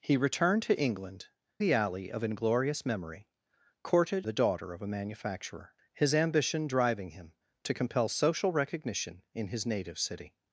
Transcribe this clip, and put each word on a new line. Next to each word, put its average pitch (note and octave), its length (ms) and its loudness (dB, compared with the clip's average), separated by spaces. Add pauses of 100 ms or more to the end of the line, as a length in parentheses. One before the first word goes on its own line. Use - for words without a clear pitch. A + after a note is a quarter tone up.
He C#3+ 160 4
returned E3+ 460 2
to - 160 2
England, F#2+ 480 -4 (300)
the G3+ 140 2
alley G2 380 0
of A2+ 140 -2
inglorious A#2 600 0
memory, F#2 440 -4 (560)
courted F3 420 2
the A2 100 -4
daughter F#2 400 2
of F2 80 -10
a G2+ 60 -6
manufacturer, G2+ 880 -8 (180)
his D3 220 2
ambition D#3 500 2
driving A#2+ 460 0
him E2+ 220 -16 (320)
to - 80 -2
compel A#2+ 340 2
social E3 460 2
recognition C#3 720 -4 (120)
in G#2+ 140 -4
his A2+ 180 -4
native F#2 320 -4
city. E2+ 340 -6 (200)